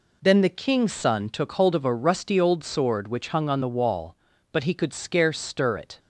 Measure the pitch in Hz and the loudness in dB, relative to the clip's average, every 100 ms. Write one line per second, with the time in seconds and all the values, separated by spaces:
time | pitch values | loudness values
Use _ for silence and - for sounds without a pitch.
0 | _ _ 190 196 190 - - 262 220 - | _ _ 4 6 4 0 0 2 0 0
1 | 135 110 104 - 143 - 190 165 131 120 | 0 0 -4 -4 -6 2 2 4 -2 0
2 | 147 185 - 190 175 175 - - 127 107 | 0 -2 0 2 2 0 -2 -2 0 0
3 | 101 120 - 160 151 139 131 120 120 90 | -2 -6 -4 -2 0 -2 -2 0 0 -2
4 | 82 _ _ _ _ 156 139 175 151 - | -8 _ _ _ _ -4 -2 -2 -4 -6
5 | - 175 160 147 - - 127 95 - - | -4 0 0 -2 -8 -2 -2 -2 -8 -18